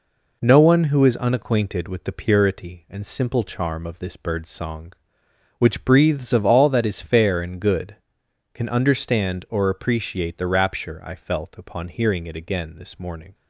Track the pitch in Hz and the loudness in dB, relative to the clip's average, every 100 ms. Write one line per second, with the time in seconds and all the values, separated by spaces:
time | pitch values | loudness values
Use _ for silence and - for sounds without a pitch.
0 | _ _ _ _ 123 135 160 170 156 143 | _ _ _ _ 6 8 8 6 2 4
1 | 135 113 123 120 - 110 101 92 87 92 | 4 4 -2 -2 0 0 0 -4 -4 -8
2 | - - - 104 98 - 87 87 _ 98 | -8 -6 2 4 4 0 -14 -16 _ -12
3 | 101 - 123 127 104 - 85 80 82 85 | -10 -6 -2 -2 -4 -6 -4 -4 -8 -8
4 | 87 - 87 82 82 - 80 78 82 _ | -12 -8 -6 -6 -6 -10 -8 -8 -14 _
5 | _ _ _ _ _ _ 117 - - 131 | _ _ _ _ _ _ 0 0 2 4
6 | 156 143 127 117 101 123 143 131 110 - | 4 0 -2 0 4 4 4 2 -2 -6
7 | - 120 107 87 87 90 104 92 - - | 0 2 2 0 -4 -2 0 0 -4 -18
8 | _ _ _ _ _ - 117 120 131 135 | _ _ _ _ _ -8 -4 0 2 0
9 | - 117 95 92 - 107 98 95 - 120 | 0 -2 -2 -6 -6 -2 -2 -2 -2 -2
10 | - 92 85 - 90 92 95 - - 82 | -4 -4 -6 -4 -2 0 0 -2 -12 -12
11 | 90 - - 82 76 - - 87 85 92 | -12 -14 -6 -6 -6 -16 -12 -10 -10 -2
12 | 113 92 82 80 80 92 82 78 87 - | -2 -2 -6 -10 -6 -6 -6 -12 -18 -12
13 | 90 82 82 _ | -10 -10 -14 _